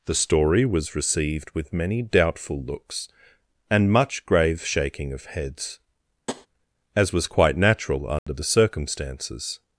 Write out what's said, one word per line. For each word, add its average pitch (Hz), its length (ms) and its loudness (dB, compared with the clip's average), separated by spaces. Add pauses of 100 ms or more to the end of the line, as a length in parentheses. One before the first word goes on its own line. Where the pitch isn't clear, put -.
The 82 100 -2
story 80 500 2
was 85 300 -2
received 76 560 -4
with - 220 -8
many 95 280 -2
doubtful 82 640 0
looks - 440 -10 (640)
and 104 220 4
much 127 340 2
grave 82 400 2
shaking 71 480 -4
of 65 120 -12
heads, - 540 -10 (1160)
as 101 160 2
was 87 140 0
quite 78 320 4
natural 90 520 2
under 73 220 -4
the 73 120 -8
circumstances. - 1160 -2 (180)